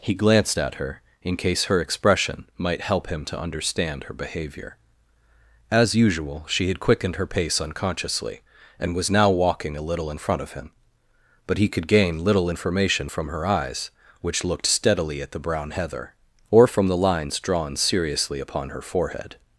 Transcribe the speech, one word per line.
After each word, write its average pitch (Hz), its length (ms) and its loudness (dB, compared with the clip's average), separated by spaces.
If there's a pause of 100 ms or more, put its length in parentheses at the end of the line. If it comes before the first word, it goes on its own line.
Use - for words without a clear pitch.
He 104 140 0
glanced 107 440 4
at 71 180 -2
her, 69 260 -8 (220)
in 92 120 -2
case 87 300 0
her 92 160 2
expression - 640 2 (120)
might 87 240 -2
help - 300 -2
him 76 140 -6
to - 140 -8
understand 78 640 -4
her - 80 -14
behavior. - 640 -10 (920)
As 113 240 4
usual, 78 540 2
she 92 220 0
had 95 100 -2
quickened - 380 2
her 92 100 -2
pace - 340 -2
unconsciously, - 800 -4 (380)
and 87 160 -4
was 87 160 -2
now 104 180 6
walking 87 460 2
a 73 80 -8
little 82 260 -4
in 76 80 -8
front 78 240 -2
of - 120 -12
him; 73 180 -12 (760)
but 87 100 0
he 104 100 4
could 87 220 -4
gain 90 340 4
little 95 260 2
information 87 640 -2
from 76 220 -6
her 80 180 -4
eyes, 76 440 -2 (280)
which - 240 -4
looked 85 240 -2
steadily 82 540 0
at 69 100 -10
the 82 80 -8
brown 78 320 -4
heather, 67 440 -8 (360)
or 117 160 10
from 98 220 2
the 90 80 2
lines 87 420 0
drawn 80 380 -2
seriously 73 640 -2
upon 67 300 -6
her 65 100 -10
forehead. - 560 -4 (220)